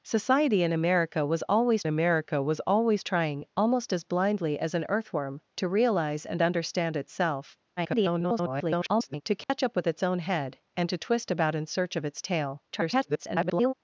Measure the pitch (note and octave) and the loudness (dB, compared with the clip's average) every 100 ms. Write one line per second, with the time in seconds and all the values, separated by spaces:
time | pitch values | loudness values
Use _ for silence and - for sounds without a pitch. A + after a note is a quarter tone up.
0 | - A3 - C4+ D4+ G3+ E3+ E3 E3+ F#3 | 0 -2 2 2 4 4 4 2 4 2
1 | E3 D#3+ D3 D#3+ - G#3+ B3 A3 D#3 D3+ | 2 0 0 0 2 2 4 2 2 2
2 | E3+ E3 - D3 C#3 D#3 - G#3 A#3 G#3 | 2 2 0 -2 0 -2 0 2 2 0
3 | - F3+ D#3 C#3+ - - A3 B3 - F3 | 0 -2 0 -4 -6 0 2 2 0 -4
4 | - F3+ G3 G#3 D#3+ D3 E3 E3+ - G#3+ | -2 0 2 0 0 -2 -2 -2 -2 -4
5 | G#3+ D#3+ C#3 C#3 _ - F3+ G3 A#3+ F#3+ | -2 -4 -4 -8 _ -6 0 2 2 2
6 | D#3 D3+ - E3+ E3+ F3 E3 - E3 D#3 | 0 -4 -4 0 2 0 -2 -2 -2 -2
7 | - - F3 C#3 C#3+ - _ - E3 F3 | -6 -2 -2 -2 -8 -20 _ -6 -2 2
8 | F#3+ E3+ F3 A3+ F3 C#3 E3+ F3 F3 G#3+ | 2 2 0 0 0 -2 0 0 2 0
9 | - D3 - G3+ - C4+ B3 - E3+ D#3 | 0 -8 -4 -4 -2 -2 0 0 -2 0
10 | F#3 F3+ E3 E3+ C3+ - _ - F3 F3 | -2 0 -2 -2 -4 -10 _ -4 -4 -4
11 | - A#3 - E3+ D#3 D#3 D#3 - F3+ E3 | -2 -2 0 0 0 0 -4 -4 -2 -2
12 | D3 - - E3+ C#3+ C#3+ _ - D#3+ B3+ | -4 -8 -4 -2 -2 -6 _ -4 0 0
13 | C4+ - - F3+ E3+ C4 B3 C4 | 0 -4 -2 -2 0 2 0 0